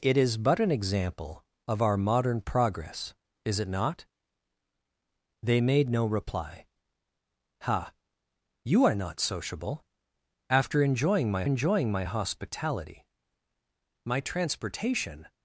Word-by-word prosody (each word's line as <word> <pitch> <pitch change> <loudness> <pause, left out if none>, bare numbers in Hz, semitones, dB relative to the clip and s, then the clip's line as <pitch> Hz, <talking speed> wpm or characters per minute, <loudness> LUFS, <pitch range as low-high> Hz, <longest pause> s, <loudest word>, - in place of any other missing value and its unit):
It 135 0 +4
is 125 -5 +4
but 110 - +4
an 220 -6 +3
example 100 - -3 0.2
of 110 - -1
our 110 -3 +4
modern 115 +4 +2
progress, 105 -8 -1 0.3
is 110 -1 0
it 110 - -2
not?" 95 0 -2 1.4
They 120 +1 +4
made 135 +2 +4
no 115 -1 +2
reply. 105 -2 -5 1.0
"Ha! - - -2 0.7
You - - +5
are - - +5
not 95 -5 -6
sociable, - - -3 0.6
after 135 +3 +4
enjoying 140 - +3
my 95 -2 -1
enjoying 140 - +2
my 95 -2 -1
hospitality, 95 +2 -5 1.0
my 125 +3 0
transportation? 175 - -3
115 Hz, 115 wpm, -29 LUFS, 100-135 Hz, 1.4 s, You